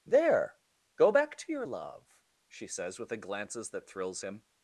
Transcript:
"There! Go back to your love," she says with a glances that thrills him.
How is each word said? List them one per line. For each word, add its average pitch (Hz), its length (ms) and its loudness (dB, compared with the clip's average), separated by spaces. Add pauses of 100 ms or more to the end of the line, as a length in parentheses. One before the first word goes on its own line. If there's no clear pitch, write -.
"There! 233 520 4 (380)
Go 180 160 8
back 294 260 4
to - 140 -10
your 277 160 -4
love," - 600 -10 (260)
she - 180 -12
says 90 320 -6
with 113 140 -8
a 113 40 -4
glances 101 540 -8
that - 180 -10
thrills 92 340 -6
him. 101 240 -10 (180)